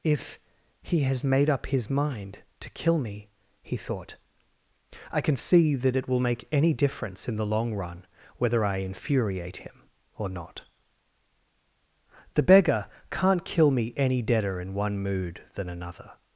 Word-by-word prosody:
"If 150 -5 -1 0.4
he 170 -3 0
has 130 -2 +1
made 140 +2 +3
up 140 -3 0
his 130 -5 -1
mind 130 -9 -3 0.2
to - - -6
kill 165 0 +1
me," 105 -6 -7 0.3
he - - -5
thought. - - -8 0.9
"I - - 0
can 150 - +1
see 155 +3 +6
that 130 0 0
it 130 - -1
will 130 -1 +1
make 120 -1 -1
any 155 +2 +4
difference 135 -10 -1
in 120 - -2
the 110 0 -2
long 110 +2 -1
run 90 -3 -7 0.3
whether 120 -2 +1
I 100 -1 -1
infuriate 95 - -2
him - - -17 0.3
or 105 - -4
not. 85 -3 -10 1.7
The - - +3
beggar 175 - +6 0.2
can't 190 -1 +2
kill 160 -6 +4
me 120 -3 -1
any 130 -3 +1
deader 105 -5 0
in 95 +2 -8
one 100 0 -2
mood 95 -3 -4
than 100 -3 -6
another." 85 -1 -11
120 Hz, 160 wpm, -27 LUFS, 100-140 Hz, 1.7 s, see